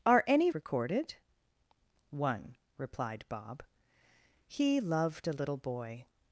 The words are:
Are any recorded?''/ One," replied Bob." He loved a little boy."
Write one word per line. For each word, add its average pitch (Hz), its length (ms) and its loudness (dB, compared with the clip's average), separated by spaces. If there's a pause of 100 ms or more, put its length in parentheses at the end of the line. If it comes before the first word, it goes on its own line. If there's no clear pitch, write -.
Are 240 220 8
any 302 280 6
recorded?''/ 151 600 -2 (1040)
One," 123 400 -4 (180)
replied 117 540 -8
Bob." 113 340 -10 (800)
He 285 320 0
loved 165 480 0
a 165 60 0
little 143 240 -2
boy." 123 480 -8 (280)